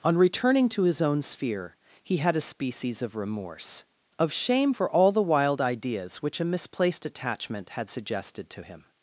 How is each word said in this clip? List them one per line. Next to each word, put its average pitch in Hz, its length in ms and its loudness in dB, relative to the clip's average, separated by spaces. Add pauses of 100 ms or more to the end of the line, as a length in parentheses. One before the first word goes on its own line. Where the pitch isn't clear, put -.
On 170 140 4
returning 247 520 4
to 208 140 0
his 175 180 2
own 147 200 2
sphere 101 540 -4 (260)
he 185 160 -2
had 160 200 2
a 151 40 0
species 123 600 -6
of 113 160 -6
remorse, 98 680 -8 (340)
of 165 140 2
shame 269 420 0
for 202 200 -2
all 185 200 6
the 208 120 2
wild 143 360 2
ideas 117 640 -2
which 147 180 -4
a 165 60 -2
misplaced 180 640 -2
attachment 110 640 -8
had 113 200 -8
suggested 101 640 -8
to 90 140 -14
him. 85 220 -18 (160)